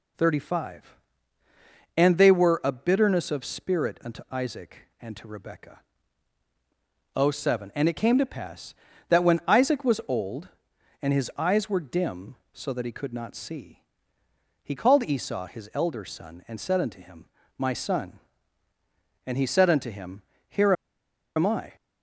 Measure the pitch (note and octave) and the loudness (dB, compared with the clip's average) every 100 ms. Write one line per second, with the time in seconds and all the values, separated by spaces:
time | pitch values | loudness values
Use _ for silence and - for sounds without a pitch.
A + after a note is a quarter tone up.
0 | _ - E3 D3+ - F3 A2+ E2 - _ | _ 0 0 0 -4 -6 -6 -14 -20 _
1 | _ _ _ _ _ _ - - _ - | _ _ _ _ _ _ -20 -20 _ 4
2 | F3+ E3+ G3 F#3 F3 E3 C#3 B2 - F#3+ | 4 8 8 8 4 4 0 -2 0 2
3 | G#3+ F#3 - D3 - - - F3+ B2+ G2 | 4 2 -2 -6 -6 -10 -2 0 0 -4
4 | B2 - - C3 B2+ G#2 F2 - _ _ | -12 -12 -8 -6 -4 -8 -14 -20 _ _
5 | A#2 G#2+ A2 G#2+ G2+ G2 - - _ _ | -14 -12 -12 -12 -12 -16 -20 -20 _ _
6 | _ _ _ _ _ _ _ _ _ _ | _ _ _ _ _ _ _ _ _ _
7 | _ - C#3+ C#3+ D3 A2+ G2+ D3 D#3+ E3 | _ 0 0 0 -2 -2 -4 0 0 2
8 | A3+ B3+ C4+ C3 F2+ E2 - - _ - | 2 2 0 -6 -10 -12 -18 -20 _ -20
9 | _ E3+ F3 E3+ - A3 C4 D4 C4 A3 | _ 4 4 2 4 4 4 0 0 -2
10 | - B2 F#2+ B2 F3+ _ _ _ _ _ | 0 -2 -2 -8 -12 _ _ _ _ _
11 | C#3 C#3 B2 - E3 G#3 G3+ F#3+ C#3+ F3 | 0 0 -2 -2 0 0 0 -4 -2 -2
12 | E3 F2+ G2+ B2+ _ - - B2 A#2+ A#2 | -2 -4 -12 -18 _ -10 -6 -4 -6 -6
13 | C3+ A#2+ A2+ - - D#3+ F2 - _ _ | -8 -6 -8 -12 -12 -12 -12 -20 _ _
14 | _ _ _ _ _ _ - C#3 A#3+ C#4+ | _ _ _ _ _ _ -10 0 4 4
15 | G3+ C3+ - G#2 F#2 A#2 G#2 C#3 C3 A2+ | 4 -2 -2 -8 -8 -12 -8 -2 -2 -4
16 | F#2+ - E2 E2+ - A2+ - F#3 C3+ - | -10 -14 -14 -16 -12 -10 -2 0 0 -4
17 | - E2 - _ _ - C3 B2 - F3 | -18 -20 -20 _ _ -4 -4 -4 -2 -4
18 | F#2 - _ _ _ _ _ _ _ _ | -4 -14 _ _ _ _ _ _ _ _
19 | _ _ - B2+ C3 - F#3 D3+ B2 G2+ | _ _ -6 -2 0 4 4 4 0 -10
20 | F2+ G#2 _ _ _ - G3+ F#3 _ _ | -10 -14 _ _ _ 0 2 2 _ _
21 | _ _ _ - F#3 A3+ D#2+ - _ _ | _ _ _ -2 0 -2 -6 -20 _ _